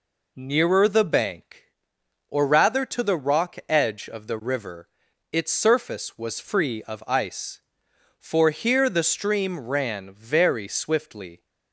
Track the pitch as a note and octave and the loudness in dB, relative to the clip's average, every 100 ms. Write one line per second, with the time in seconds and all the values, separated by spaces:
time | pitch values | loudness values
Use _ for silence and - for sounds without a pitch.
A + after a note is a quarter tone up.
0 | _ _ _ - C3 C#3+ E3+ F#3 G#3 G#3 | _ _ _ -14 -2 2 4 4 4 4
1 | F#3 C#3 G#2+ F2 _ - _ _ _ _ | 2 0 0 -6 _ -20 _ _ _ _
2 | _ _ _ C#3+ C#3 D3+ G3 B3 C4+ - | _ _ _ 0 4 4 4 2 -4 -2
3 | G3+ E3+ C3 D3+ F3 - - D3+ A#2+ G#2+ | -2 0 2 0 0 -8 0 2 2 -2
4 | - A#2 A2 A2+ A2 B2+ G2 E2+ - _ | -10 -12 -6 -6 -2 -4 -6 -14 -18 _
5 | _ _ _ D#3+ D#3+ - - B2 - G#2+ | _ _ _ -4 -2 0 4 4 0 -8
6 | - - A#2 - - G#3 D3 A2 - G#2+ | -8 -8 -8 -8 -2 0 0 -4 -8 -10
7 | - B2+ G2 - - - _ _ _ _ | -2 -2 -2 -8 -12 -14 _ _ _ _
8 | _ _ - D#3+ D#3+ D3 A#3 C4 C4 E3+ | _ _ -2 2 4 2 0 2 2 0
9 | D#3+ - G#3 G#3 F#3+ F3 A#2 C#3+ B2+ G#2 | -2 -2 -2 -2 -2 -6 -4 -2 -2 -6
10 | F#2+ G2+ A2+ D3+ F3 A#2+ G2+ - - D#3 | -10 -18 0 4 4 2 -4 -8 -2 -2
11 | - G#2+ F#2 E2+ _ _ _ | -2 -12 -12 -14 _ _ _